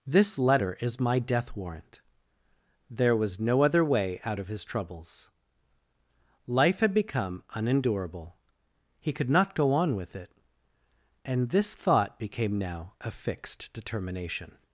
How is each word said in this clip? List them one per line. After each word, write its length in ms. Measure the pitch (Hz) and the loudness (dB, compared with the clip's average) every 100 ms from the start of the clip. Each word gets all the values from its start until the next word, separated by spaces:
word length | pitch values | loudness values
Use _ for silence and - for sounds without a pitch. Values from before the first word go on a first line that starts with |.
This 340 | - 165 208 - | 4 4 4 2
letter 400 | 127 135 92 - | 4 4 2 -2
is 200 | 120 113 | -4 -2
my 200 | 120 127 | 0 0
death 360 | 117 120 - | 2 -2 -2
warrant." 460 | 107 90 82 - - _ _ _ _ _ _ _ _ _ | -8 -8 -10 -16 -20 _ _ _ _ _ _ _ _ _
There 260 | 120 123 | 2 4
was 240 | 113 107 92 | 4 2 0
no 240 | 113 127 | 2 4
other 220 | 143 170 | 4 4
way 340 | 160 120 95 90 | 4 2 0 -4
out 140 | 117 101 | -6 -6
of 80 | 95 | -6
his 160 | 107 | -8
troubles. 680 | - 113 87 85 80 - - _ _ _ _ _ _ _ _ _ _ _ - | -6 -6 -6 -10 -14 -16 -18 _ _ _ _ _ _ _ _ _ _ _ -2
Life 320 | 123 156 190 | 2 4 4
had 140 | 220 | 2
become 500 | 202 208 131 95 90 - | 2 0 -2 -2 -6 -8
unendurable; 800 | 110 113 135 123 101 90 85 82 _ _ _ _ _ _ _ | -4 0 2 2 0 -4 -8 -14 _ _ _ _ _ _ _
he 140 | - | -8
could 180 | 135 127 | -4 2
not 240 | 156 196 | 2 2
go 200 | - 143 | 0 2
on 220 | 143 175 104 | 2 2 -2
with 200 | 87 98 | -6 -12
it. 160 | 90 _ _ _ _ _ _ _ _ _ - | -16 _ _ _ _ _ _ _ _ _ -4
And 240 | 127 123 | -2 2
this 240 | 175 208 | 0 0
thought 440 | - - 131 101 _ | -2 2 2 2 _
became 400 | 107 - 110 101 | -10 -2 -2 0
now 360 | 92 85 85 _ | -2 -6 -10 _
a 100 | 110 | -10
fixed 600 | - - - - - - | -6 -6 -6 -8 -10 -10
determination. 840 | 117 - 110 92 92 87 - 87 - _ | -10 -6 -6 -4 -6 -6 -8 -10 -20 _